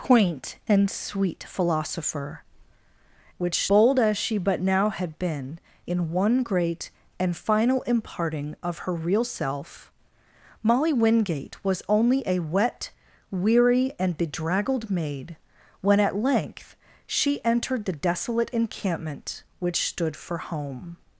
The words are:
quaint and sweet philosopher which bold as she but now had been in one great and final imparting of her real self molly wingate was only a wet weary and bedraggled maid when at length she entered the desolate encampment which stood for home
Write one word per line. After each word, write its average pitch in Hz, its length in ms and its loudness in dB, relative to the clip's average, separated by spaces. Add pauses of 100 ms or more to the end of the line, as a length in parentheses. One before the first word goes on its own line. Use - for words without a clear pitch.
quaint 202 560 2 (100)
and 202 220 4
sweet - 580 -4
philosopher 156 960 -4 (960)
which - 280 -2
bold 226 320 6
as 214 200 2
she - 200 -2
but 180 220 0
now 190 300 2
had 175 280 -6
been 151 400 -4 (280)
in 175 260 -2
one 214 320 2
great 170 460 -2 (280)
and 180 160 0
final 233 500 2
imparting 160 800 -2
of 170 180 -4
her 180 140 -4
real 175 300 0
self - 680 -6 (720)
molly 262 300 4
wingate 220 720 2
was 190 240 0
only 240 380 4
a 185 140 0
wet 180 500 -2 (420)
weary 240 680 4
and 180 200 0
bedraggled 196 720 -2
maid 156 480 -4 (420)
when 202 220 4
at 208 200 0
length - 540 -2 (300)
she - 400 -2
entered 233 400 0
the 180 80 -2
desolate 185 560 -2
encampment - 960 -4 (160)
which 175 280 -2
stood 160 260 -2
for - 220 -8
home 151 640 -8 (220)